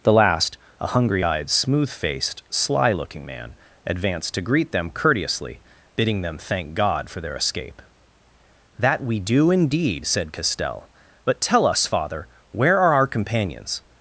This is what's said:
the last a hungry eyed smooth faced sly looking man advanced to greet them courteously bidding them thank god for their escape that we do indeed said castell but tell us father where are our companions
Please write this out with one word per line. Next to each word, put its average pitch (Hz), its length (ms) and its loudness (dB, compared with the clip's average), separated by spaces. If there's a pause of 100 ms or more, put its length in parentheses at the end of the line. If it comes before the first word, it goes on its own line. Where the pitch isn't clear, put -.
the 110 100 6
last 98 440 4 (220)
a - 80 -4
hungry 101 380 2
eyed 78 280 -2
smooth 143 400 0
faced - 580 -6
sly 135 440 0
looking 73 340 -6
man 60 300 -14 (300)
advanced 90 500 -4
to 98 60 -2
greet 139 320 0
them 87 180 -4
courteously 85 720 -2 (340)
bidding 110 260 0
them 82 160 -6
thank 82 380 -6
god 87 340 0
for 92 120 -10
their 76 140 -8
escape - 460 -6 (1000)
that 135 240 2
we 117 160 -2
do 127 320 4
indeed 147 560 2
said 80 260 -2
castell 73 560 -6 (360)
but - 160 0
tell 220 240 4
us - 220 2
father 78 400 -4 (240)
where 151 280 2
are 175 140 6
our 135 140 4
companions 101 760 -4 (200)